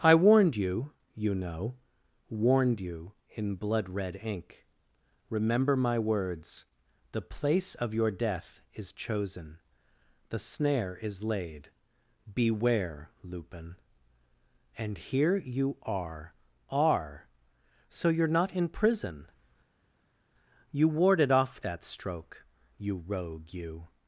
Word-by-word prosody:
I 160 0 +11
warned 190 - +8
you, 105 +9 -2 0.2
you 105 -2 -1
know, 95 +6 -5 0.5
warned 120 0 +3
you 85 0 -8 0.2
in 105 -3 -4
blood 105 +1 -1
red 95 0 -5
ink. 105 -6 -7 0.6
Remember 120 +6 +2
my 120 -2 +2
words: 95 -7 -2 0.5
'The - - -3
place 180 +6 0
of 120 -2 -3
your 110 0 +2
death 105 -3 -4
is 100 -4 -7
chosen. 95 -7 -5 0.7
The - - -4
snare 135 -11 0
is 105 -2 -5
laid. 90 -9 -4 0.6
Beware, 110 -9 +1
Lupin!' 85 -1 -11 1.0
And 105 -3 -5
here 145 - +2
you 135 -4 -2
are 80 -6 -5 0.4
are! 75 -2 +1 0.6
So 170 - +1
you're 165 0 +3
not 185 +2 0
in 175 -2 +1
prison? 170 - 0 1.4
You 150 +2 +5
warded 160 -3 +5
off 130 0 +4
that 85 -1 -5
stroke, 85 -8 -7 0.3
you 100 -2 -3
rogue, 85 -3 -7
you! 85 -1 -10
105 Hz, 110 wpm, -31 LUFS, 90-130 Hz, 1.4 s, I